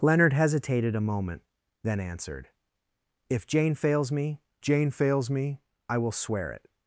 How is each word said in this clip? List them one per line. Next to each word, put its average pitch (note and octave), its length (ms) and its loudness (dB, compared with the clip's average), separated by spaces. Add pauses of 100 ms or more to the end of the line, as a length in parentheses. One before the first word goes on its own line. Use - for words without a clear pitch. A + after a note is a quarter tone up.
Leonard D#3+ 300 6
hesitated C#3 600 2
a G#2+ 60 0
moment, G2+ 420 -4 (400)
then A2 160 -2
answered: E2+ 500 -8 (800)
"If B2 160 -2
Jane D#3 300 0
fails D3 360 0
me D3 300 -4 (180)
Jane D3 320 2
fails C#3 380 0
me, C#3 320 -4 (260)
I B2 100 -2
will A#2 120 0
swear F#2+ 400 -4
it." - 160 -14 (200)